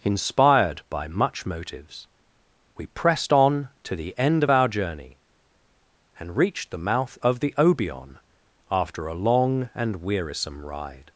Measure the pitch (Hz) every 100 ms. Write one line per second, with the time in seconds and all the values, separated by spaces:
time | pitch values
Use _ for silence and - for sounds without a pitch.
0 | 101 101 - - 139 135 92 76 _ 73
1 | 76 85 131 - 95 82 78 67 76 -
2 | - _ _ _ _ _ _ - - -
3 | 165 156 - 143 139 143 139 _ - 87
4 | 82 - 135 160 143 135 127 104 90 76
5 | 67 - _ _ _ _ _ _ _ _
6 | _ - 87 92 196 - - 85 92 120
7 | 131 - 123 123 143 - 160 156 90 65
8 | 67 67 _ _ _ _ _ 95 87 -
9 | 80 82 107 123 131 131 123 - 113 95
10 | 90 101 80 71 - 71 73 73 71 67
11 | 69